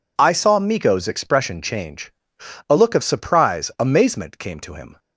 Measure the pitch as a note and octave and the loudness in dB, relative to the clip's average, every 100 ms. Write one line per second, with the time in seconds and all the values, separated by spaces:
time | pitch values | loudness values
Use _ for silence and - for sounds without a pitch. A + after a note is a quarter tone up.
0 | _ - D3+ F3+ G#3+ G#3 G3 A3 A#2+ F#2+ | _ 2 2 4 2 2 0 0 2 0
1 | F#2+ - - C#3 - E2+ - A2 E2 D#2 | -2 -8 0 0 0 -8 -8 -8 -10 -14
2 | - _ _ _ - - - D3+ A3+ E3 | -20 _ _ _ -20 -20 0 4 4 2
3 | - B2+ - E3+ B2+ F2 - - C3 D3 | -2 -6 0 2 2 0 -8 -4 2 2
4 | B3 - D#2 - G2 D#2 - D2+ B1 - | 2 -2 -10 -12 -12 -12 -14 -16 -16 -20
5 | _ | _